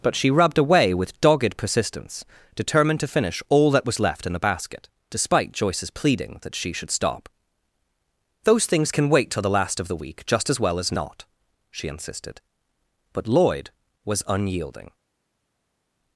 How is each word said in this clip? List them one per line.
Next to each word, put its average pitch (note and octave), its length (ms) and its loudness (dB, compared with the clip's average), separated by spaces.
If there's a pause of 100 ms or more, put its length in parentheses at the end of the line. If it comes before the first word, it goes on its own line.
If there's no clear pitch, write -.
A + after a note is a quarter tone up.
But - 140 0
she C3+ 160 2
rubbed D#3+ 260 4
away C#3+ 360 4
with F#2 280 -2
dogged D3 360 2
persistence, - 680 -4 (300)
determined D3+ 460 0
to D3+ 60 -4
finish G2 420 -2
all D3 220 6
that C3+ 140 2
was A#2 140 -2
left F#2+ 260 -2
in F2 80 -4
the F2 60 -4
basket, - 500 -4 (200)
despite D#3 420 0
Joyce's - 400 -4
pleading - 500 -2
that - 140 -12
she - 180 -6
should - 180 -10
stop. - 380 -4 (1120)
"Those A3 220 4
things D#3 260 0
can D3 180 0
wait C#3+ 200 2
till G2+ 140 -4
the G2 120 2
last F#2+ 240 0
of F2+ 80 -6
the F2+ 80 -4
week D#2 300 -12
just - 240 0
as C3 100 0
well F2+ 200 0
as F2+ 120 -4
not," E2 340 -6 (440)
she - 180 -10
insisted. - 540 -12 (720)
But - 140 -6
Lloyd A2+ 420 2 (340)
was G#2 220 -4
unyielding. F#2 680 -4 (1200)